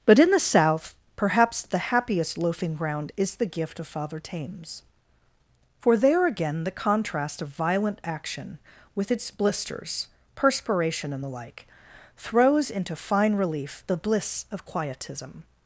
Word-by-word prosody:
But 215 +4 +10
in 335 +5 +9
the 390 - +6
South 155 - +4 0.2
perhaps 230 +3 +3
the 190 - -2
happiest 205 -6 0
loafing 170 0 -2
ground 150 -2 -4
is 195 -1 -1
the 240 - 0
gift 165 -3 -6
of 165 - -8
Father 155 +1 -7
Thames; 170 +1 -8 1.0
for 235 -2 +5
there 285 +10 +5
again 165 - -1
the 190 - -3
contrast 175 -9 -1
of 160 - -6
violent 190 +8 -1
action, 165 +2 -7 0.4
with 200 +2 -3
its 245 0 0
blisters, 205 -1 -2 0.3
perspiration, 180 - +1
and 135 0 -7
the 140 - -7
like, 120 -3 -12 0.5
throws 265 +4 +4
into 185 -6 -5
fine 205 +6 +2
relief 155 -7 -3
the 185 - 0
bliss 210 +4 -1
of 200 -6 -9
"quietism." 135 -5 -8
185 Hz, 145 wpm, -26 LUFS, 155-215 Hz, 1.0 s, But